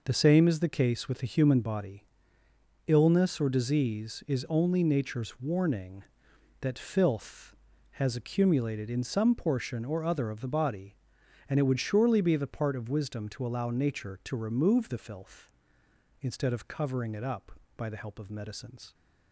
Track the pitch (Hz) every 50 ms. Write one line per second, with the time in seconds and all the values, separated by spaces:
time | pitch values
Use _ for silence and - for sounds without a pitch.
0 | _ - 123 - - 151 147 156 165 170 165 151 170 156 - - 127 120 120 -
1 | - - 127 - - 110 - 160 156 147 139 123 104 110 107 104 101 95 98 104
2 | _ _ _ _ _ _ _ _ _ _ _ _ _ _ _ _ _ - 156 151
3 | 151 165 170 175 185 180 - - 151 139 127 131 120 120 147 151 139 117 107 104
4 | 110 113 - - - - 143 123 135 - 165 156 170 180 180 180 175 156 143 139
5 | 139 - - 127 113 - - - 127 147 170 185 185 170 123 98 92 92 95 98
6 | - _ _ _ _ _ _ _ _ _ _ _ - 131 127 - - - - 190
7 | 185 151 117 104 - - - - - - - _ _ _ _ _ _ _ _ -
8 | 139 131 117 123 - - - - 196 190 170 131 117 113 110 107 107 107 120 123
9 | 127 - - 190 220 240 240 - - 165 135 120 - - 131 113 113 131 156 165
10 | 160 165 170 147 120 110 107 104 127 127 135 156 156 139 110 95 95 98 _ _
11 | _ _ _ _ _ _ _ _ _ - 139 143 143 131 131 127 - - - 208
12 | 226 240 226 214 180 170 160 143 143 - - - 151 143 135 127 113 117 135 156
13 | 143 - - 117 107 104 - - 127 120 120 120 120 120 120 123 139 147 139 -
14 | - 101 95 - _ - 131 117 110 110 113 123 147 190 233 254 220 - 123 110
15 | - - 107 92 98 - - - - _ _ _ _ _ _ _ _ _ _ _
16 | _ _ _ _ - 127 - - - 127 120 113 - _ - - 151 135 127 127
17 | 117 113 107 104 113 135 123 98 _ - - - - _ _ - 117 110 107 104
18 | - 107 - - 104 98 107 104 104 107 - - - 110 127 123 - - _ _
19 | _ _ _ _ _ _